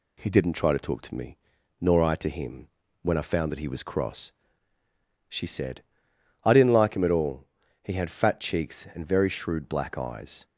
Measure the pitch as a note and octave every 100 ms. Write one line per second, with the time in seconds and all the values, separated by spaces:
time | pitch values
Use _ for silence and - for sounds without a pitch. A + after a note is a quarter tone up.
0 | _ _ G#2+ G2 E2+ E2 D#2+ C#2 - C2+
1 | - B1 B1 - _ _ _ _ F2+ E2+
2 | E2 D#2+ D#2 D2 B1+ B1+ - _ _ _
3 | E2+ D#2+ - F2 D#2+ C#2 D2 B1+ - D#2+
4 | A#1 - - _ _ _ _ _ _ _
5 | _ _ _ - F2 - C2 C2 _ _
6 | _ _ _ _ A2 C3 B2 A#2 G#2+ G2
7 | F2 E2+ D2+ C2 _ _ _ _ - F#2
8 | F2 - A2 - - E2+ D#2 - - -
9 | D#2 F#2+ G2 - - E2 C2+ D2+ C2+ -
10 | B1 A1 - - -